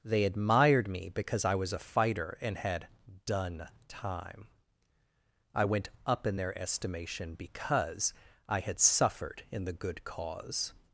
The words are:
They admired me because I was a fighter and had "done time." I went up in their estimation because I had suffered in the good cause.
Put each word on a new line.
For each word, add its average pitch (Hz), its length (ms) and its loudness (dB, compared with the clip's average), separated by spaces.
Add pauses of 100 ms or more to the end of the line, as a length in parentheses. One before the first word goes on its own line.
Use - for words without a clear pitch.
They 107 200 4
admired 110 640 6
me 92 220 -6
because 104 360 -2
I 98 100 4
was 95 180 -2
a 87 60 -4
fighter 101 640 0
and 101 160 -4
had 87 300 -4 (380)
"done 90 440 -4 (180)
time." 90 600 -8 (1040)
I 107 100 2
went 101 260 0 (180)
up 127 180 0
in 101 140 0
their 92 200 -4
estimation 85 760 -6
because - 800 -2 (340)
I 101 140 0
had 95 180 -4
suffered - 600 4 (100)
in 95 140 -4
the 87 80 -4
good 87 320 -6
cause. - 680 -6 (220)